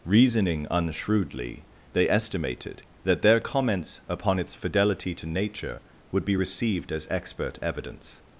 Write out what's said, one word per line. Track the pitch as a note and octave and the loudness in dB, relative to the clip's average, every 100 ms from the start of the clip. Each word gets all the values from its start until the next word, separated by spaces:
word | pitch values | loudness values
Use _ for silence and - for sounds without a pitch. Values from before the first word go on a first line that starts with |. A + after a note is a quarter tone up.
Reasoning | E2+ G#2+ B2+ A2+ F#2+ D#2 D2 | 4 6 6 4 0 0 0
unshrewdly, | F2 E2 D#2 - G#2+ D2 C2 A#1+ A1+ - - - | 0 0 -4 0 0 0 -6 -8 -10 -18 -20 -4
they | F2+ F#2 | 0 4
estimated | G#2 - F2+ C#2+ B1 - G1+ - - | 4 2 -2 -4 -6 -10 -12 -20 -6
that | F#2 F2 | 0 4
their | G#2 A2+ | 6 4
comments | - C#3 B2+ F#2+ D2+ - - | 2 0 0 0 -2 -8 -6
upon | F2+ G#2 F#2 | -2 0 0
its | E2+ | -2
fidelity | - F#2 G2+ G#2 F#2+ F#2 E2 | -6 -2 2 2 0 -4 -6
to | E2 | -4
nature | E2+ G#2 - C2+ A#1 - - - | -2 -4 -6 -10 -10 -16 -20 -4
would | - F#2+ | -2 2
be | |
received | F#2+ F#2 - A#2 F#2 - | 2 2 0 0 0 -2
as | D#2+ - | -6 -2
expert | F#2 - - C#2+ - | -4 -4 -6 -6 -4
evidence. | E2+ D2+ C2 A1 - - - | -6 -4 -10 -14 -16 -16 -20